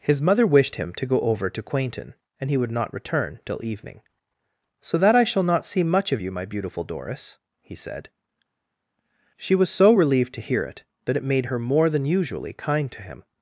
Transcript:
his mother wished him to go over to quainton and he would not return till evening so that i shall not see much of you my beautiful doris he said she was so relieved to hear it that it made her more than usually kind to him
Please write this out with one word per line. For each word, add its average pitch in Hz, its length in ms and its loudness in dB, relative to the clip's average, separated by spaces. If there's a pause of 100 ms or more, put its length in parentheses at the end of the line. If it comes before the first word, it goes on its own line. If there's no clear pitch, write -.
his 143 200 0
mother 208 260 4
wished 143 280 4
him 87 180 -6
to - 120 -6
go 127 160 0
over 104 300 0
to - 120 -8
quainton - 520 -6 (240)
and 135 100 -4
he 143 80 0
would 120 140 0
not 117 220 -4
return 101 520 -6
till - 180 -6
evening - 380 -10 (800)
so - 160 -2
that 202 180 6
i 247 80 6
shall 196 200 2
not 175 200 0
see - 200 0
much 170 280 0
of 107 120 -2
you 92 100 -4
my 92 140 -4
beautiful 95 400 -6
doris 80 520 -10 (240)
he - 140 -14
said 71 320 -10 (1300)
she - 160 0
was 185 160 4
so 208 240 8
relieved 135 420 4
to - 140 -10
hear 110 160 0
it - 200 -12 (200)
that 131 140 0
it 120 60 -4
made 131 220 0
her 123 120 -4
more 143 320 2
than 143 160 -2
usually 135 480 -2
kind 147 380 -2
to - 100 -16
him 82 220 -14 (180)